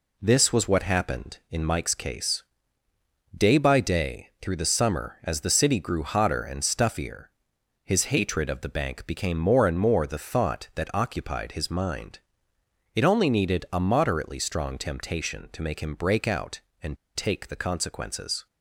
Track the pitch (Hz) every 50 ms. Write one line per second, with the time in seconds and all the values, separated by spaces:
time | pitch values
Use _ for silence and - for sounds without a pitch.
0 | _ _ _ _ 98 98 120 135 - - - 117 - - 95 92 - 92 92 90
1 | 87 - 67 60 58 - - - _ _ - 82 80 78 82 85 80 - - -
2 | - 67 60 - - - - - _ _ _ _ _ _ _ _ _ _ _ _
3 | _ _ _ _ _ _ - - 104 101 131 156 139 143 139 135 95 101 90 85
4 | 76 67 60 - - _ _ _ - 98 92 78 80 - - - 123 113 92 69
5 | 58 - - _ - 87 82 76 - - - - 147 147 143 95 - - 87 80
6 | 71 - - 107 107 95 69 60 57 - 67 69 - - - - 117 110 - -
7 | 69 57 53 50 - _ _ _ _ _ _ _ _ _ _ _ _ - 98 87
8 | - - 135 131 104 - - 85 76 67 69 - - 71 - 73 71 67 64 -
9 | - - 80 - - 90 85 80 82 95 120 131 113 90 85 87 101 117 117 87
10 | 76 67 76 78 - - - 127 110 78 58 - - - _ - 80 - - 101
11 | 117 - - 85 - - 71 58 55 58 - 82 73 - 82 87 95 92 71 57
12 | 55 - - - _ _ _ _ _ _ _ _ _ _ _ _ _ _ _ 117
13 | 110 170 208 233 202 147 117 104 98 87 92 85 - _ - 90 90 92 117 139
14 | 165 135 90 78 67 - 69 65 - - - 82 71 67 65 65 - 78 69 65
15 | - - 87 82 - - - 50 - - - - 82 78 78 - 82 78 73 -
16 | 85 90 104 113 - 117 98 65 50 - - - _ _ _ _ - 76 71 -
17 | _ _ _ - - 110 92 - - - - - - 90 90 85 - - - -
18 | - - - - - - - - - _ _ _